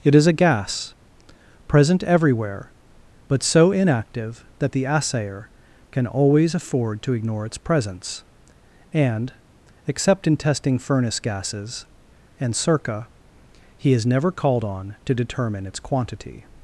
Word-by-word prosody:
It 145 -1 +6
is 150 +1 +9
a 175 - +6
gas, 155 - +1 0.7
present 155 +5 +5
everywhere, 125 - +1 0.6
but 135 -3 0
so 165 +2 +6
inactive 120 - -1
that 140 -4 -2
the 130 -1 -1
assayer 115 -9 -2 0.4
can 130 -2 -1
always 140 +7 +4
afford 115 -11 -3
to 130 - -2
ignore 110 -2 -4
its 110 - -9
presence, 105 - -3 0.7
and, 125 -5 0 0.5
except 195 -2 +1
in 155 -2 +4
testing 140 -3 0
furnace 125 -4 -1
gases, 105 0 -6 0.6
and 120 -5 -2
circa, 120 -9 -1 0.7
he 140 -3 +2
is 120 -2 +2
never 135 +9 +2
called 130 -9 0
on 100 0 -9
to 135 - 0
determine 115 -5 -4
its 95 0 -9
quantity. 130 -5 -6
130 Hz, 130 wpm, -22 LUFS, 110-150 Hz, 0.7 s, is